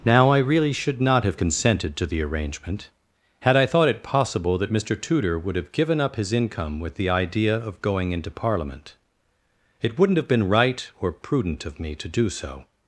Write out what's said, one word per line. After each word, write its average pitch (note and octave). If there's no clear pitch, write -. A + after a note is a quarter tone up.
Now B2+
I C#3
really D3
should C3
not C3
have G2
consented F2
to F2+
the D#2+
arrangement D2+
had C3
I C3+
thought E3
it A2+
possible F#2
that G2
Mister G#2+
Tudor G2
would F2+
have F2
given D#3
up C#3
his G2+
income F2+
with E2
the F#2
idea F#2
of A2+
going F#2+
into E2+
Parliament. D#2
It A2+
wouldn't F#3+
have C#3
been A2
right B2
or F#2
prudent F2+
of D#2
me D2+
to -
do A2
so. C2+